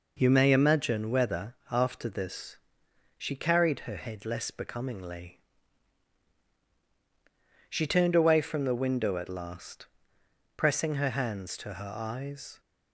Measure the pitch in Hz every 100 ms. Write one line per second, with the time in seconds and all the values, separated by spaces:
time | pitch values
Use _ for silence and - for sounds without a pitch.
0 | _ - 127 131 139 135 147 156 - 110
1 | 110 127 120 87 104 - - 120 127 -
2 | 117 101 92 - - - _ _ _ _
3 | _ _ - 139 165 170 170 139 - 95
4 | 117 107 110 113 - - 98 120 131 104
5 | 90 87 87 _ _ _ _ _ _ _
6 | _ _ _ _ _ _ _ _ _ _
7 | _ _ _ _ _ _ _ - 151 180
8 | 180 170 160 160 - 151 135 123 131 127
9 | 107 90 90 92 87 87 - - - _
10 | _ _ _ _ _ - 156 - 156 143
11 | 139 123 120 101 92 - - 90 101 107
12 | 110 123 139 139 - - _ _ _